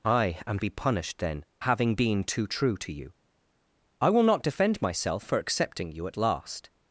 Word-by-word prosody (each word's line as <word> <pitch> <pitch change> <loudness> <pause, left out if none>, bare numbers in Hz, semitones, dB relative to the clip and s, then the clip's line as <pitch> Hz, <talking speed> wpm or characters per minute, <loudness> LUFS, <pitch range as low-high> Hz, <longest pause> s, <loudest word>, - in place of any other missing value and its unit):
"I 110 -6 +2
am 105 -3 -2
be 105 - -1
punished, - - -2
then, 80 -4 -4
having 115 -2 +2
been 105 -5 +1
too 110 0 -2
true 125 -2 +1
to 90 - -7
you?" 70 -3 -12 0.9
"I - - +5
will 230 +3 +6
not 220 -2 +5
defend 195 +8 +1
myself 90 -3 -1
for - - 0
accepting 85 -2 -2
you 85 +4 -7
at - - -12
last. 115 +1 -2
105 Hz, 185 wpm, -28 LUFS, 90-125 Hz, 0.9 s, will